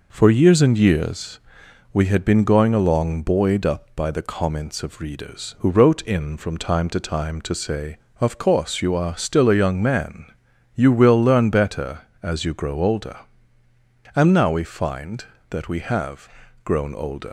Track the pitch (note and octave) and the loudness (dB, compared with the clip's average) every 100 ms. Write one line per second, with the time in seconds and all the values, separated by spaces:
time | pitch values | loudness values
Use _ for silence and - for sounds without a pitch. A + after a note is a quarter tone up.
0 | _ - A2 A2+ F3 E3 C#3 A2 G#2 D#2 | _ 2 4 6 6 6 4 4 4 4
1 | D#2+ E2+ - - _ - - _ _ G2+ | -2 -8 -14 -18 _ -20 -20 _ _ 0
2 | F#2+ G2+ F#2 G#2+ G#2 G#2+ A2 A2 F#2 D#2+ | 2 0 2 2 4 4 4 2 2 2
3 | E2 D#2+ D#2 F#2 G2 G2+ E2 C#2+ _ - | 0 -4 0 0 2 0 -2 -4 _ -6
4 | D#2 D#2 - - E2 D#2 D2+ - D2 - | -6 -6 -8 -6 -4 -4 -8 -10 -12 -10
5 | D#2 C#2 C#2 - - - F#2+ F#2 C#3 D#3+ | -12 -10 -14 -14 -16 -4 0 6 6 4
6 | - F#2 D2 D#2 E2+ E2 - E2+ E2+ F#2+ | -4 -4 -4 -8 -8 -8 -2 -2 -2 -4
7 | - D#2+ D#2 D#2+ - F2 - D2 D2+ D#2 | -4 -6 -6 -8 -8 -8 -6 -8 -8 -14
8 | _ _ A#2+ - - C4 - - F2+ F2 | _ _ -4 -2 0 0 -2 -4 -2 -2
9 | F2 E2 - D#3 B2 G#2 F#2+ F#2 A#2 B2 | -4 -6 -2 2 4 4 2 0 -2 -2
10 | D2+ - - _ _ _ _ - C3 A#2+ | -6 -14 -20 _ _ _ _ 2 2 6
11 | A#2+ A#2 A#2+ B2+ A2+ G#2 G2+ - C2+ D2 | 6 6 4 2 2 2 0 -4 -10 -12
12 | _ _ F#2 E2 E2 D2+ D2 C#2+ F#2 A2 | _ _ -8 -4 -6 -6 -6 -2 -2 -2
13 | - - - _ _ _ _ _ _ _ | -8 -16 -20 _ _ _ _ _ _ _
14 | - - D#3+ F#3 F#2+ E2 E2 - D#2 C2+ | -6 2 4 4 2 0 -6 -6 -6 -6
15 | D#2 A#2+ - _ _ D#2+ - E2+ - A#2 | -12 -14 -16 _ _ -10 -6 -8 -4 -6
16 | C#2 C#2 - - - _ - D#2+ D2 A#1+ | -6 -12 -20 -20 -20 _ -4 -4 -4 -8
17 | D2 C#2 - | -10 -10 -12